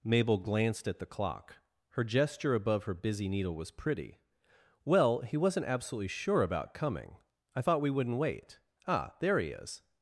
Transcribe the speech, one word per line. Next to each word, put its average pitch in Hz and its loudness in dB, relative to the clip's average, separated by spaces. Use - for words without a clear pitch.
Mabel 113 4
glanced 107 0
at - -4
the 92 -6
clock. - -6
Her - -2
gesture 131 2
above 107 0
her 101 -2
busy 104 -2
needle 95 0
was 80 -8
pretty. 90 -4
"Well, 139 4
he 131 -4
wasn't 185 0
absolutely 123 -4
sure 196 0
about 85 -2
coming. 92 -6
I 131 -2
thought 156 2
we 147 2
wouldn't 123 0
wait. 131 -4
Ah, 123 -4
there 180 2
he 82 -2
is." - -12